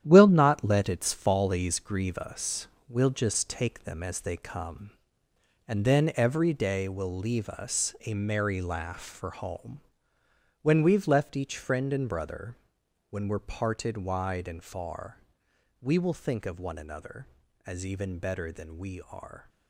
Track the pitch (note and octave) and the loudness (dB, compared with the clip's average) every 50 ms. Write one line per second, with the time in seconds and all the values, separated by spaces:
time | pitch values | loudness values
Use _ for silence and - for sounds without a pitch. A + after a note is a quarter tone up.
0 | _ D3 E3 G3 G#3 G3+ F3+ D#3+ C#3+ C#3+ D3+ - - G2+ G#2 G2+ G2+ - F2+ - | _ 12 12 12 12 12 10 8 8 6 6 4 2 2 2 4 4 0 -2 -2
1 | - - - - - G#2 F#2+ G2 G2+ F#2+ F#2+ F2+ F2+ F2 F2 - _ - G#2 F#2+ | -4 -6 -6 0 0 2 2 2 2 0 0 0 0 0 -2 -4 _ -4 -4 -2
2 | F#2+ F#2 F2 - - - - - - - - - - - _ _ _ - A#2 A#2+ | -2 -2 -4 -6 -10 -10 -10 -8 -8 -6 -6 -8 -10 -14 _ _ _ -6 0 2
3 | C3 C3+ B2+ - B2 G#2+ - - - - - - B2 A#2 - - - - E2 D#2+ | 2 2 2 0 -2 0 0 -2 -4 -4 -4 -4 -4 -4 -4 -8 -12 -12 -10 -8
4 | F2 F#2 F2 - - F#2 F2 E2 - - - F#2+ E2+ E2+ D#2+ - G2+ G#2 _ _ | -8 -6 -8 -6 -6 -6 -6 -6 -10 -10 -8 -8 -8 -8 -10 -14 -16 -18 _ _
5 | _ _ _ _ _ _ _ _ _ _ _ _ _ - A2+ G2+ G2+ B2 C3+ C#3+ | _ _ _ _ _ _ _ _ _ _ _ _ _ -4 -4 0 4 4 4 6
6 | D3+ D#3+ - - A#2 B2 C3+ D#3 E3+ E3+ D#3 - A2+ F#2+ G2 F#2+ F#2+ F#2+ F#2+ G2 | 4 2 2 2 0 2 2 2 0 0 0 0 0 0 0 -2 -2 -4 -4 -4
7 | F#2+ F#2 F2+ F#2 G2 A2+ A#2+ A2+ G#2 - - - G2 - - - - - - - | -4 -4 -4 -4 -2 -2 -2 -2 -4 -6 -10 -10 -8 -4 -2 -2 -2 -4 -6 -10
8 | - A#2 G#2+ G2+ G2+ G#2+ G#2+ G#2 G#2 G#2 G2 F#2 F2+ F2 E2 E2 E2 E2 E2+ - | -8 -6 -4 -2 -2 0 0 0 0 0 0 -2 -2 -4 -4 -6 -6 -8 -10 -12
9 | - - - - - F#2 - - - F#2 E2+ - - A#2 B2+ C#3+ _ _ _ _ | -16 -18 -14 -12 -12 -12 -10 -10 -10 -10 -10 -10 -12 -14 -16 -16 _ _ _ _
10 | _ _ _ _ _ _ _ _ _ _ _ _ - D3+ D#3 D#3+ D3+ F3 G3+ G#3 | _ _ _ _ _ _ _ _ _ _ _ _ 2 4 4 6 6 6 4 4
11 | - D#3 C#3+ C#3+ D3 - - C#3 C#3 - - - - - C3 B2+ C3+ C#3 C#3+ C3+ | 4 4 2 2 2 0 -6 -6 -6 -6 -8 -12 -2 -2 -2 0 0 -2 -2 -2
12 | C3+ A#2 F#2 E2 D#2 - - - - A#2+ A#2+ _ _ _ _ _ _ _ _ _ | -2 -2 -4 -4 -4 -6 -10 -12 -12 -14 -16 _ _ _ _ _ _ _ _ _
13 | _ _ - G2+ G#2 G2+ G#2 G2 - - - - A#2 A2+ A2 - - A#2 A2 G#2+ | _ _ -8 -6 -2 -2 -2 -4 -4 -8 -6 -2 -2 -2 -2 -2 -4 -6 -6 -4
14 | F#2 F#2 F#2 F#2 F#2 F#2+ F#2 F2+ F2 F2 E2+ E2 - - - F#2+ F2 E2 D#2+ - | -4 -4 -2 -2 -2 -2 -4 -4 -6 -8 -10 -12 -14 -12 -10 -8 -8 -8 -8 -10
15 | - A2+ - _ _ _ _ _ _ _ _ _ _ _ _ _ B2 B2+ D#3 F3+ | -12 -14 -18 _ _ _ _ _ _ _ _ _ _ _ _ _ -2 0 0 0
16 | F3 F3+ D#3 - - - B2+ G#2+ - G2 F2 F2 F2+ F2+ D#2+ D#2 D2+ D2+ D2+ D#2 | 0 -2 -4 -4 -4 -4 -4 -2 -4 -6 -8 -6 -8 -8 -8 -8 -10 -10 -12 -12
17 | D#2 - - - C3+ - _ _ _ _ _ _ _ - F#2 F2+ F#2 F#2+ G2 F#2 | -12 -14 -16 -16 -16 -18 _ _ _ _ _ _ _ -10 -10 -8 -6 -6 -6 -4
18 | G2+ F#2+ F2+ F2 F2+ F#2 F#2 F#2+ E2+ E2 D#2+ - E2 D#2+ D#2+ E2 F#2+ G2 F#2 E2+ | -4 -6 -6 -6 -4 -4 -4 -4 -6 -8 -10 -12 -14 -14 -12 -10 -10 -10 -10 -12
19 | - - - - - - - - - - _ _ _ | -14 -14 -14 -14 -14 -14 -16 -18 -20 -20 _ _ _